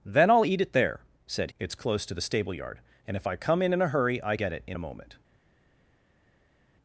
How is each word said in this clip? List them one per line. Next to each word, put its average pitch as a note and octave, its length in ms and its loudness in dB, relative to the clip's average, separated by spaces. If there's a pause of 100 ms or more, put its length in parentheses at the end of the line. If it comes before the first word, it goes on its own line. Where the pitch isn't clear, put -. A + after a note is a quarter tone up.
"Then C3+ 240 6
I'll A3+ 160 6
eat F#3 160 0
it F3+ 120 -2
there," G2 280 2 (260)
said. E2 320 -4
"It's - 160 -6
close G#2+ 300 -2
to F#2 100 -8
the E2 60 -6
stable G2 320 -2
yard, B1+ 260 -10 (280)
and G2 100 -4
if F#2+ 100 -4
I F#2 80 -2
come E3 260 0
in F3+ 120 2
in F3+ 80 0
a F3+ 80 2
hurry B2 340 0
I G#2+ 140 0
get G2+ 160 -2
it D#2+ 140 -8
in F#2 100 -8
a F#2 60 -6
moment." B1+ 380 -12 (1700)